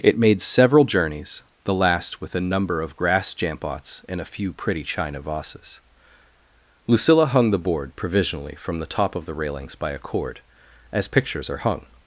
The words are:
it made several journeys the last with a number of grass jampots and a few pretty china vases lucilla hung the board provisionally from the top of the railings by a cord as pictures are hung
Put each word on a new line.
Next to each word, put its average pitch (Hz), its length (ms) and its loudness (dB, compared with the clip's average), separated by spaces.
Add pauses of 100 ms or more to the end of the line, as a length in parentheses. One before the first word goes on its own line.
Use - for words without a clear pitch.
it 117 140 4
made 107 240 4
several 127 420 6
journeys 78 600 -2 (200)
the 101 100 0
last 90 480 0
with - 120 -10
a 92 60 0
number 90 400 -2
of 80 160 -8
grass 90 400 0
jampots 76 760 -6
and 90 140 -6
a 80 40 -8
few 95 280 -6
pretty 82 300 -4
china 73 360 -6
vases - 600 -8 (1040)
lucilla 156 400 6
hung 120 240 4
the 98 80 2
board 80 380 -4
provisionally 82 580 -2
from 85 240 -6
the 80 80 -6
top - 300 -2
of 82 100 -6
the 82 80 -8
railings 73 400 -6
by 76 160 -4
a 71 80 -6
cord 73 440 -6 (500)
as 104 160 0
pictures - 420 -2
are - 80 -6
hung - 300 -2 (180)